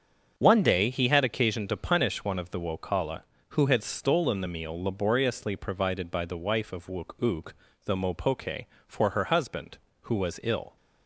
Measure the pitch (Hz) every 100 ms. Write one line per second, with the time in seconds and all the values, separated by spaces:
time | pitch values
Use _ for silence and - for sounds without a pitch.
0 | _ _ _ _ 139 226 135 90 110 131
1 | 123 143 127 - 113 110 101 - - 175
2 | 117 - 104 92 87 92 85 80 - 98
3 | 78 80 _ _ _ - 139 123 - -
4 | - 170 156 98 90 85 80 85 95 98
5 | 104 123 135 - 110 98 - 92 95 92
6 | 87 87 87 87 90 110 107 90 - 92
7 | 80 - 123 82 - - _ _ - 92
8 | 92 90 135 135 - 73 - - _ -
9 | 104 104 95 165 131 78 - - _ _
10 | - 110 90 - 113 104 - _ _ _